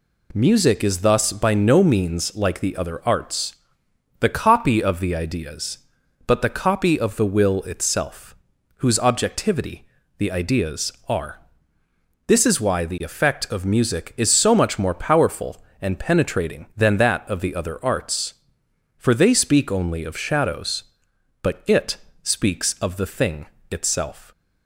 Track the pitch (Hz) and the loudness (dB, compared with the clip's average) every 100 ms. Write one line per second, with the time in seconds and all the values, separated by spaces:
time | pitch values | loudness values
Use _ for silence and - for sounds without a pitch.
0 | _ _ _ 101 135 233 165 101 101 90 | _ _ _ 0 2 4 4 2 -2 2
1 | 107 107 - 104 113 104 104 156 190 104 | 2 2 0 -2 0 2 4 6 6 2
2 | 87 85 - 107 98 87 98 90 85 82 | 0 -4 -6 -2 -2 -2 -6 -4 -6 -4
3 | - 98 - - - _ _ _ _ _ | -2 -2 -4 -8 -8 _ _ _ _ _
4 | _ _ 113 - 220 233 147 110 98 87 | _ _ -2 2 2 4 4 2 0 -2
5 | 92 82 80 85 73 78 - - _ _ | -4 -4 -4 -8 -10 -10 -12 -12 _ _
6 | _ _ - 120 117 - 190 196 180 156 | _ _ -2 0 0 -2 -2 0 0 0
7 | 110 - 104 104 101 95 90 87 - - | -2 -2 0 4 2 2 -4 -6 -4 -4
8 | - - - - _ _ _ _ 131 107 | -6 -12 -20 -20 _ _ _ _ 0 2
9 | 123 123 104 - - 160 85 82 _ _ | 2 0 -4 -2 -2 -2 -6 -12 _ _
10 | _ _ 101 90 85 127 80 - - - | _ _ -4 -2 0 0 -2 -4 -8 -10
11 | - 107 76 - _ _ _ _ _ _ | -6 -4 -4 -16 _ _ _ _ _ _
12 | _ _ - 226 - 185 104 87 85 90 | _ _ 2 4 4 2 0 0 -2 -6
13 | 80 - 147 - - 101 95 110 117 85 | -8 -2 -2 -2 -8 -4 0 2 0 -4
14 | - - 113 - 214 226 127 - 95 87 | -8 -4 2 4 4 4 2 0 -2 -2
15 | - 160 131 - 64 - - _ 98 92 | 2 4 4 0 -10 -12 -20 _ -6 -4
16 | - 170 - - 82 76 - - 107 101 | 0 2 2 -2 -4 -8 -16 0 2 4
17 | 117 95 - 95 92 87 82 78 131 85 | 2 0 -4 -4 -4 -4 -8 -6 -4 -4
18 | - - - _ _ _ _ _ _ _ | -4 -6 -6 _ _ _ _ _ _ _
19 | - 117 202 247 - 143 - 98 87 82 | 0 4 4 4 2 2 2 -2 -2 -4
20 | 80 - - 151 117 73 - - - _ | -6 -10 -4 -2 -2 -4 -8 -10 -12 _
21 | _ _ _ _ 92 - - 208 - - | _ _ _ _ -4 -2 2 2 0 -12
22 | - _ - - 107 87 - - 101 90 | -14 _ -6 -2 -2 0 -6 -4 -6 -4
23 | 95 - 117 76 71 _ _ 85 - - | -8 -2 -4 -4 -14 _ _ -6 -4 -4
24 | 76 - - _ _ _ | -6 -12 -20 _ _ _